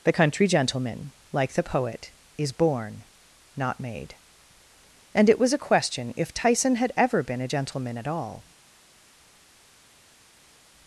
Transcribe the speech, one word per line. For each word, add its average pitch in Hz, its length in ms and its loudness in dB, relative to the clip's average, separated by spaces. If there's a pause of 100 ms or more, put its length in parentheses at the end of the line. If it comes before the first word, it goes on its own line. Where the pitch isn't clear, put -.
The 165 100 4
country 170 360 4
gentleman, 135 640 -2 (220)
like 139 200 0
the 170 100 0
poet, 123 480 -4 (260)
is 147 160 -4
born, 110 500 0 (540)
not 131 240 -4
made; 104 340 -10 (960)
and 208 140 6
it 214 100 6
was 247 140 4
a 294 60 0
question 131 580 0
if - 180 -4
Tyson 240 420 2
had 233 200 -2
ever 233 260 2
been 127 200 -6
a 127 80 -6
gentleman 131 500 -6
at 113 80 -8
all. 113 400 -8 (2500)